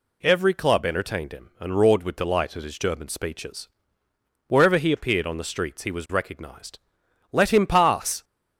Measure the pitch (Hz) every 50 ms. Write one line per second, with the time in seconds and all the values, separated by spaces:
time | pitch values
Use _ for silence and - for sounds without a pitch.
0 | _ _ _ _ - 151 180 180 190 190 185 - - 147 117 90 - 87 80 90
1 | 101 - 113 90 76 69 - 67 - _ _ _ 87 90 92 101 104 110 110 98
2 | 87 90 85 - 90 87 90 90 76 - - 87 76 76 73 - - 92 82 71
3 | 71 69 - - - 82 78 - - - - - - _ _ _ _ _ _ _
4 | _ _ _ _ _ _ _ _ _ _ 127 135 160 185 180 165 139 165 147 -
5 | - 127 110 90 78 82 85 82 85 - - - 90 73 - - - 107 87 85
6 | 80 - 95 95 - - 87 - 82 76 - - - - - _ _ _ _ _
7 | _ _ _ _ _ _ - 156 180 - 220 214 196 - 165 180 175 160 107 -
8 | - - - - _ _ _ _ _ _ _